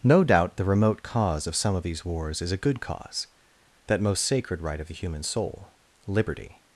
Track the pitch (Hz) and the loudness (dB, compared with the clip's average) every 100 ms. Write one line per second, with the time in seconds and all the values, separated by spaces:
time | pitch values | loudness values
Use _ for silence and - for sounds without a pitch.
0 | 127 170 165 90 90 - 95 98 107 104 | 8 6 8 6 4 0 2 4 4 2
1 | - 117 101 76 82 - 107 92 85 80 | -4 0 0 0 -4 -2 0 0 -2 -6
2 | 87 82 80 78 85 95 143 127 - - | -6 -4 -4 -6 -4 -2 -2 -2 -6 -8
3 | - - - _ _ _ _ _ - 104 | -8 -10 -12 _ _ _ _ _ -2 0
4 | 104 95 - 135 - 85 80 76 76 82 | 2 0 0 -2 -4 -6 -6 -8 -10 -10
5 | 90 76 73 117 98 - 98 _ _ _ | -8 -6 -6 -4 -6 -8 -18 _ _ _
6 | - 98 92 64 - - _ | -2 -2 -2 -6 -12 -20 _